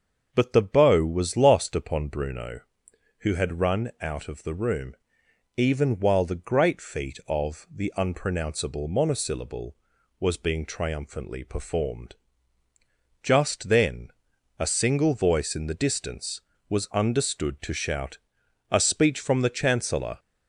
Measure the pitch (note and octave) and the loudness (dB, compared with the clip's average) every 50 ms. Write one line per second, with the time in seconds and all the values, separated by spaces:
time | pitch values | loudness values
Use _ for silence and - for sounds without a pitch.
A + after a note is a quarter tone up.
0 | _ _ _ _ _ _ _ B2 A#2+ - - A#2 G#2 F#2+ - C#3 D3+ C#3+ G2+ E2 | _ _ _ _ _ _ _ 0 0 4 4 2 2 6 4 6 8 8 8 6
1 | D#2+ D#2+ E2 F2+ F2+ E2+ - A#2 C3 C#3+ B2 E2 - - - E2+ - - D#2+ D2+ | 4 2 0 0 -2 0 0 6 6 6 6 6 2 -2 -4 -4 -2 -2 -4 -4
2 | D2+ C#2+ - C#2+ C#2 C#2 B1+ B1 A#1 A#1+ A#1+ A#1+ _ _ _ _ _ - _ _ | -4 -4 -4 -4 -4 -4 -4 -8 -8 -10 -12 -14 _ _ _ _ _ -20 _ _
3 | _ _ _ _ - G#2+ F#2 F2 G2 E2+ E2+ E2+ F#2 F2+ F#2 G#2 A#2 B2+ _ _ | _ _ _ _ -4 -2 0 0 -2 -2 0 0 2 2 2 0 -2 -6 _ _
4 | D#2+ D#2+ D2+ C#2+ - - D2+ - - D#2+ D#2 F2+ A2 A#2+ G2+ C#2+ C2 C2 C2 _ | -6 -6 -6 -6 -8 -10 -12 -8 -8 -8 -6 -2 -2 -2 -2 -2 -4 -8 -14 _
5 | _ _ _ _ _ _ _ _ _ _ _ - B2 C3 C3+ C3 D3 C#3 A2+ F2+ | _ _ _ _ _ _ _ _ _ _ _ 0 2 2 2 2 2 0 0 2
6 | G2 G2+ G2 F#2+ F#2 E2+ F#2 F2 _ - A#2+ C3 D#3+ F3 - - - - - D2+ | 2 4 4 4 2 0 -4 -6 _ 0 2 2 2 2 0 -2 -12 -10 -8 -6
7 | C#2+ C2+ - - _ - D2+ D2+ D2 D2+ D2+ - - _ - F2 G2 - - - | -6 -6 -8 -12 _ -4 -2 -2 -2 -4 -6 -10 -18 _ -8 -6 -6 -4 -2 -2
8 | F#2+ F#2 F2 - - G2+ F2+ E2 D#2+ D#2 D#2 - - D2 C2+ D2 D2 D#2 F2 B2 | -2 -2 -4 -4 -4 -2 -2 -2 -4 -4 -6 -6 -8 -6 -6 -6 -6 -2 0 0
9 | D#3 D#3+ C3+ - - - D2+ B1+ B1 B1 - A#1+ A#1+ A#1 - _ _ _ _ _ | 0 0 -2 -4 -4 -6 -6 -6 -6 -10 -10 -10 -10 -10 -14 _ _ _ _ _
10 | _ _ _ _ F#2 F#2 F2 - - E2+ D#2+ D#2+ D#2 - - - F2 D#2+ D#2+ D2 | _ _ _ _ 0 0 0 0 -2 -2 -2 -2 -4 -8 -6 -4 -4 -4 -4 -6
11 | D2 - - - B1+ G1+ A#1 C2 B1+ _ - - - - - E2 D2+ C2 A#1+ A#1 | -8 -8 -10 -10 -10 -8 -10 -12 -10 _ -10 -10 -8 -2 -2 -2 -2 -2 -4 -8
12 | B1 - - _ _ _ _ _ _ _ _ _ _ _ _ _ _ _ _ _ | -14 -18 -20 _ _ _ _ _ _ _ _ _ _ _ _ _ _ _ _ _
13 | _ _ _ _ - - C3 C#3 D3 - - _ - F#2 A2 A#2+ A2 D2+ A#1+ A#1+ | _ _ _ _ 2 4 4 4 4 2 -6 _ 0 2 4 4 4 2 -2 -8
14 | A#1+ - _ _ _ _ _ _ _ _ _ - D#2+ - - - - A#2+ C#3 C#3+ | -14 -16 _ _ _ _ _ _ _ _ _ -6 -4 -2 -2 0 0 2 2 2
15 | D#3 D#3+ C3+ - F#2+ F2+ E2 D#2 C#2 - - D#2 D#2 D#2 D#2+ - C#3+ C#3 - - | 2 0 2 2 2 4 4 2 0 -2 -6 -6 -4 -4 -4 -2 -2 -2 -2 -2
16 | - B1 B1 - - - - - _ _ _ _ _ _ G#2 G2+ - - - G#2 | -6 -10 -12 -10 -10 -12 -12 -12 _ _ _ _ _ _ -2 -2 -2 0 0 0
17 | G#2+ A2+ A#2+ C#3 - - - - D#2+ C#2+ C#2 _ - - D#2 - - - D#2 C#2+ | 2 2 2 0 0 -2 -4 -2 -4 -4 -4 _ -8 -6 -6 -4 -4 -4 -4 -4
18 | C2+ - - - _ _ _ _ _ _ _ _ _ _ - - - - - - | -6 -8 -12 -20 _ _ _ _ _ _ _ _ _ _ 0 2 2 0 2 4
19 | D#3 D3+ C3+ - - - C3+ C3 B2 B2 - - - C3+ B2 A#2 - - - C#2 | 2 2 2 -2 -2 0 0 2 2 0 -2 0 0 2 2 0 0 -2 -4 -4
20 | B1+ A#1 - - _ _ _ _ _ | -4 -6 -8 -10 _ _ _ _ _